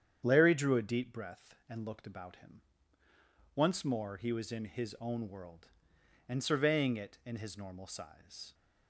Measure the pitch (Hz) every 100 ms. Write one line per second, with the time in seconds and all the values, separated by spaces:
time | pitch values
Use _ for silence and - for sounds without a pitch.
0 | _ _ 120 139 165 156 139 123 104 120
1 | 123 117 95 90 - - - 117 110 107
2 | 107 95 90 - - 110 _ _ _ _
3 | _ _ _ _ _ - 160 180 147 117
4 | 104 101 117 113 104 113 104 - 113 -
5 | 117 120 107 98 87 85 - _ _ _
6 | _ _ - 131 - 147 151 156 135 113
7 | 101 - 123 113 110 98 95 92 95 -
8 | 80 78 - - - _ _ _